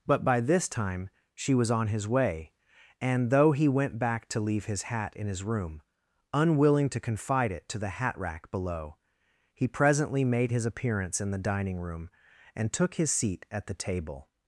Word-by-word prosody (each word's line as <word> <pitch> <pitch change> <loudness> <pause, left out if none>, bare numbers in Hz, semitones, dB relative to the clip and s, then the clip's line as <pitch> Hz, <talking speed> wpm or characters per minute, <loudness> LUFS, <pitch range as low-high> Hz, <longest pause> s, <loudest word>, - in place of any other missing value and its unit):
But 145 -2 +3
by 125 -2 +4
this 165 +9 +3
time 95 -5 -5 0.2
she 135 - 0
was 120 -2 +3
on 115 -1 +1
his 105 -1 -2
way, 110 - 0 0.5
and 125 -1 +1
though 145 +4 +7
he 150 +1 +3
went 135 -4 +1
back 115 -2 -1
to 115 - -2
leave 105 -1 -2
his 105 -5 -3
hat 115 -4 -5
in 105 - -7
his 95 -1 -5
room, 95 -8 -4 0.5
unwilling 145 -1 +5
to 120 -1 -4
confide 120 +2 0
it - - -10
to 110 - -5
the 105 0 -4
hat 125 +7 -3
rack 90 -3 -8
below, 85 -6 -6 0.6
he 130 - -1
presently 145 0 +3
made 125 -1 +2
his 120 -1 0
appearance 105 -5 -2
in 100 -1 -3
the 100 - -3
dining 95 -1 -2
room 85 -1 -9 0.5
and 110 0 -3
took 180 0 +1
his 160 -7 +2
seat 100 -9 +1
at 105 -2 -7
the - - -6
table. 80 -8 -6
115 Hz, 190 wpm, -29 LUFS, 95-130 Hz, 0.6 s, though